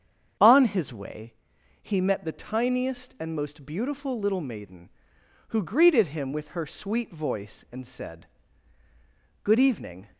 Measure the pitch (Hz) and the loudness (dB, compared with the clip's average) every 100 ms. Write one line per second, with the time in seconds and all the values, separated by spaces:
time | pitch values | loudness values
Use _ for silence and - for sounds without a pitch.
0 | _ _ _ _ 214 277 254 196 143 117 | _ _ _ _ 8 8 6 2 -4 -8
1 | 98 95 113 _ _ _ _ _ - 196 | -10 -10 -14 _ _ _ _ _ -2 0
2 | 185 190 160 - - 220 247 254 262 254 | 2 0 -2 -8 -4 0 0 0 -2 -4
3 | - - 165 160 147 - 135 160 262 285 | -12 -10 -6 -4 -4 -6 -8 -4 -4 -4
4 | 277 240 202 190 139 110 98 90 85 _ | -4 -2 -2 -2 -4 -6 -10 -14 -18 _
5 | _ _ _ _ _ 220 156 233 349 277 | _ _ _ _ _ -4 0 4 6 6
6 | 160 156 135 151 147 175 156 - 190 226 | 0 -2 -4 -4 -6 -6 -6 -8 -4 -4
7 | 233 156 151 110 104 - - 131 120 - | -4 -6 -4 -4 -6 -14 -12 -12 -12 -10
8 | 95 82 - _ _ _ _ _ _ _ | -10 -12 -20 _ _ _ _ _ _ _
9 | _ _ _ _ - 220 269 185 104 90 | _ _ _ _ 2 4 4 2 -8 -12
10 | 92 | -16